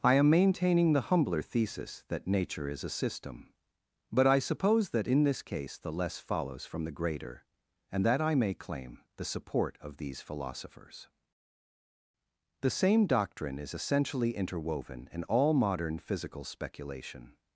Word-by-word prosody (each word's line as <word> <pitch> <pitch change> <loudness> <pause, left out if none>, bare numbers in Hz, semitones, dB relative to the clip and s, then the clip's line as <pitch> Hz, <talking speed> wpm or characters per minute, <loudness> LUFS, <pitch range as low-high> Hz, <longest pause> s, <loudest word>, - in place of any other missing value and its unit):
I 130 - +7
am 145 +2 +7
maintaining 175 -2 +5
the 140 -3 +1
humbler 140 - +3
thesis 115 -3 -3
that - - -5
nature 90 -6 -1
is 70 -1 -6
a - - -4
system. - - -5 0.6
But 130 - +5
I 135 +1 +7
suppose 205 +7 +2
that 115 -3 -1
in 135 +4 +5
this 140 -3 +1
case 70 -1 -6
the - - -7
less 85 +1 -3
follows 65 -1 -4
from 80 0 -5
the 80 - -5
greater, 75 -6 -5 0.5
and 95 0 0
that 120 +5 +4
I 155 0 +2
may 110 -9 +2
claim 65 -2 -10
the - - -6
support - - -2
of 75 -1 -12
these 70 -4 -7
philosophers. 70 -4 -10 1.5
The 130 - +2
same 215 +3 +5
doctrine 100 - -1
is 75 -2 -8
essentially 130 -4 0
interwoven 80 -9 -5
in 85 0 -5
all 135 +8 +4
modern 90 - +1
physical - - -6
speculation. 65 -3 -10
100 Hz, 155 wpm, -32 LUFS, -, 1.5 s, I